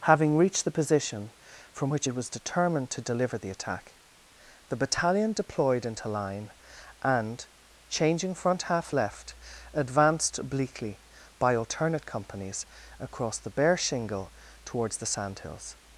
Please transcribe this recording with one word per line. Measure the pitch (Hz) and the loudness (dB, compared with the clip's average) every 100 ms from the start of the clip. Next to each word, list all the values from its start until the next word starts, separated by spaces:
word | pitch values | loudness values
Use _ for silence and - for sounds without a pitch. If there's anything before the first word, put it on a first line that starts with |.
Having | - 156 151 | 8 6 8
reached | 151 190 - | 6 4 4
the | - 156 | 0 0
position | 147 151 - 110 104 - - - - | 2 2 2 -6 -10 -14 -20 -20 -18
from | - 139 | -4 -2
which | 147 135 | 0 -2
it | |
was | 127 120 | -4 -6
determined | 117 - 180 175 151 127 | -8 -4 0 2 2 -2
to | - | -6
deliver | 120 120 127 117 | -2 0 0 -2
the | 98 | -6
attack, | 95 - 92 - - - - - - - - - | -8 -6 -6 -8 -20 -20 -20 -20 -20 -20 -20 -8
the | 120 | -4
battalion | - - 170 196 220 | -2 2 2 4 2
deployed | 214 202 - 135 123 117 | 0 -4 2 2 2 -2
into | 110 110 | -6 -4
line, | 104 98 98 107 - - - - - | -4 -4 -6 -10 -16 -20 -20 -20 -2
and, | 135 127 110 120 - - - - - | 2 2 0 -6 -14 -20 -20 -20 -8
changing | - 156 165 185 | 2 2 2 -2
front | 180 180 180 | 0 0 0
half | - 170 - | 0 -2 0
left, | 139 104 - - - - - - | 0 0 -4 -16 -18 -18 -18 -6
advanced | 156 127 131 151 160 - - | -2 2 6 6 4 -2 -4
obliquely | 131 135 131 - 110 104 - - - - | -4 -2 -2 -4 -8 -8 -18 -20 -20 0
by | 123 | 2
alternate | 117 110 - 160 156 - | 4 0 -2 0 -2 -4
companies | 113 104 101 95 - - - - - | -8 -8 -10 -8 -10 -12 -16 -20 -12
across | 131 - 117 - | -12 -4 -4 -4
the | 110 | -6
bare | 117 156 175 | 2 4 4
shingle | - 131 107 101 92 - - - | 0 -2 -4 -4 -6 -14 -20 -18
towards | - 123 113 - | -6 -2 -2 -2
the | 110 | -4
sandhills. | - 101 95 76 87 - - - | -4 -4 -6 -12 -12 -14 -18 -20